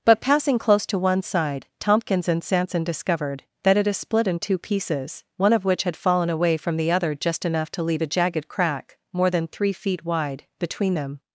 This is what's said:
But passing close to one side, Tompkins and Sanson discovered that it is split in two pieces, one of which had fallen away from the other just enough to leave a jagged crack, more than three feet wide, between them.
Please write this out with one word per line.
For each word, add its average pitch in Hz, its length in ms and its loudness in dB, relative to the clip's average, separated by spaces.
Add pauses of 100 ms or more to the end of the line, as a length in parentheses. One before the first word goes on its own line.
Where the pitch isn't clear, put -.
But 226 160 6
passing 277 380 2
close 208 300 2
to 202 100 -2
one 185 240 2
side, 151 460 -2 (120)
Tompkins 208 480 2
and 165 160 0
Sanson 180 400 -2
discovered 156 600 -4 (200)
that 196 140 6
it 202 80 2
is 202 120 0
split 220 300 0
in 170 120 0
two 190 180 -2
pieces, 160 680 -4 (140)
one 202 160 4
of 202 100 2
which 185 200 0
had 175 120 -2
fallen 180 340 2
away 165 280 2
from 160 200 -2
the 160 140 0
other 170 220 0
just 160 320 -4
enough 160 260 -2
to 170 120 -4
leave 160 180 0
a 156 60 2
jagged 170 420 -2
crack, 151 480 -4 (160)
more 180 180 0
than 165 160 0
three 202 280 -2
feet - 280 -4
wide, 156 420 -4 (140)
between 185 360 -2
them. 143 260 -4 (180)